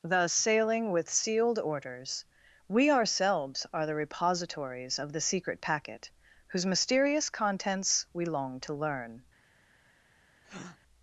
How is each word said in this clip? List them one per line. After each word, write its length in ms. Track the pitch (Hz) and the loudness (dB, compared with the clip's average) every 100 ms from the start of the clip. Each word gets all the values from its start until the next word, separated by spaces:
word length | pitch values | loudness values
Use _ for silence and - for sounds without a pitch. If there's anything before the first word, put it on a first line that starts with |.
Thus 300 | 165 185 175 | 2 4 4
sailing 640 | - 226 220 220 226 226 | 2 4 4 4 2 2
with 180 | 175 160 | 0 2
sealed 480 | - - 220 233 226 | -2 2 2 4 2
orders, 680 | 151 147 127 127 131 - - _ - - - | -2 -4 -6 -12 -10 -10 -10 _ -20 -20 0
we 200 | 214 294 | 4 6
ourselves 800 | 277 208 - 190 180 135 131 - | 6 4 2 2 2 -2 -6 -6
are 120 | 165 | -2
the 120 | 156 151 | -2 -2
repositories 1000 | 151 - 175 180 175 - 135 127 127 - | -4 0 0 2 -4 -8 -8 -8 -6 -6
of 160 | 147 | -4
the 80 | 147 | -4
secret 400 | - 185 170 - | -2 -2 -4 -6
packet, 480 | - 151 - 110 - _ _ - _ | -2 -4 -4 -16 -16 _ _ -20 _
whose 180 | 190 | -2
mysterious 640 | 185 180 - 262 285 302 294 | 0 0 2 2 4 2 -2
contents 760 | - 208 196 202 190 190 - - | -2 -2 0 -2 -2 0 -2 -2
we 120 | 175 | -4
long 360 | 170 147 135 127 | -2 -2 -4 -8
to 160 | - | -8
learn. 500 | 147 151 139 117 117 - _ _ _ _ _ _ _ _ _ _ _ _ 185 180 - _ _ | -4 -4 -4 -8 -14 -20 _ _ _ _ _ _ _ _ _ _ _ _ -14 -14 -18 _ _